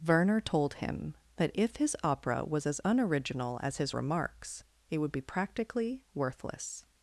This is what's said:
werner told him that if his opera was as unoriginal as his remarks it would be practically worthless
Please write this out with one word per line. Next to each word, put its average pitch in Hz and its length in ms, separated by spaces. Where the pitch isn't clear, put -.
werner 175 380
told 147 340
him - 400
that 160 180
if 220 220
his 294 280
opera 135 400
was 151 220
as 147 200
unoriginal 139 800
as 139 160
his 139 200
remarks 143 720
it 160 80
would 151 140
be 135 100
practically 226 800
worthless - 680